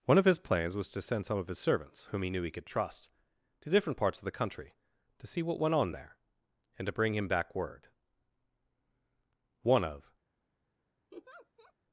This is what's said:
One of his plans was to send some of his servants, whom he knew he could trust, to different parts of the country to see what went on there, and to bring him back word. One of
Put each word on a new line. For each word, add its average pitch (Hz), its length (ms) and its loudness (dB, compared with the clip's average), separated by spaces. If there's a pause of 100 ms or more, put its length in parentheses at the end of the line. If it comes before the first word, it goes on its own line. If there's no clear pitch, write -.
One 143 120 8
of 190 80 6
his 180 140 6
plans 87 360 0
was 101 160 -4
to 98 100 -6
send 107 240 -2
some 110 120 -2
of 90 100 -2
his 90 120 -6
servants, - 460 -2
whom 98 180 -4
he 92 60 -2
knew 92 120 -2
he 85 100 -4
could 85 140 -12
trust, - 440 -6 (520)
to - 80 -12
different 170 300 2
parts 98 200 2
of - 60 -16
the 98 60 -2
country - 420 -6 (460)
to - 80 -16
see - 160 -6
what 165 160 -2
went 156 160 2
on 110 160 2
there, 69 260 -14 (640)
and 95 80 -2
to 101 40 -2
bring 110 220 0
him 104 140 -2
back 87 260 0
word. - 360 -6 (1700)
One 117 220 6
of 73 280 -8 (1800)